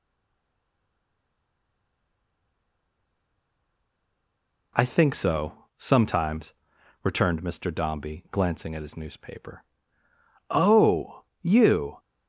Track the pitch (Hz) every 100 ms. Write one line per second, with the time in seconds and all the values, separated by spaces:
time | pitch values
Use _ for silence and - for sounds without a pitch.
0 | _ _ _ _ _ _ _ _ _ _
1 | _ _ _ _ _ _ _ _ _ _
2 | _ _ _ _ _ _ _ _ _ _
3 | _ _ _ _ _ _ _ _ _ _
4 | _ _ _ _ _ _ _ - 123 -
5 | 151 - 92 80 76 - _ _ - 131
6 | 107 87 78 80 - _ _ _ _ _
7 | 98 - 92 82 90 - 90 80 78 78
8 | 76 78 _ 101 90 78 82 80 76 80
9 | 78 - - - - - _ _ _ _
10 | _ _ _ _ _ 143 185 220 139 85
11 | - - _ _ 165 220 202 90 71 -
12 | _ _